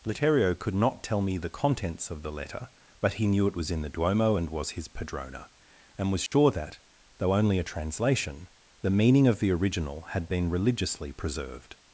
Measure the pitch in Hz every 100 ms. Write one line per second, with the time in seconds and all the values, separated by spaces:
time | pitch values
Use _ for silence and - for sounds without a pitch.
0 | 110 107 156 147 95 90 - 98 120 -
1 | - 104 98 92 85 - 143 135 95 80
2 | - 80 78 76 73 - - _ _ -
3 | 101 - 104 98 101 87 78 82 76 80
4 | 85 104 110 101 82 78 73 - 80 -
5 | 80 73 65 65 76 _ - - - -
6 | 98 95 - 143 147 82 76 - _ _
7 | _ - 92 98 107 95 87 85 78 -
8 | 120 131 - 71 90 _ _ _ 95 98
9 | 113 135 135 104 101 87 98 90 73 73
10 | - 98 82 90 87 87 110 120 92 -
11 | 73 - 80 71 65 62 - - _